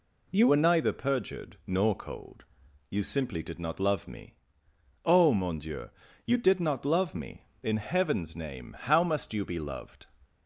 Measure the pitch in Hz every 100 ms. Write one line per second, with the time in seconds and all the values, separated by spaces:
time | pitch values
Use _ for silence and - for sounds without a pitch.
0 | _ _ _ 190 233 143 165 170 120 -
1 | 135 135 98 64 50 - - 92 107 95
2 | 76 60 50 - - - - _ _ 101
3 | 98 135 127 87 78 82 85 - 98 98
4 | - 57 50 _ _ _ _ _ _ _
5 | - 180 165 107 90 80 76 69 55 _
6 | - - - 247 190 185 165 131 139 165
7 | 180 85 62 - _ _ - 107 - 180
8 | 175 117 78 82 78 65 58 - - 156
9 | 175 151 - 107 92 85 73 64 55 -
10 | - _ - _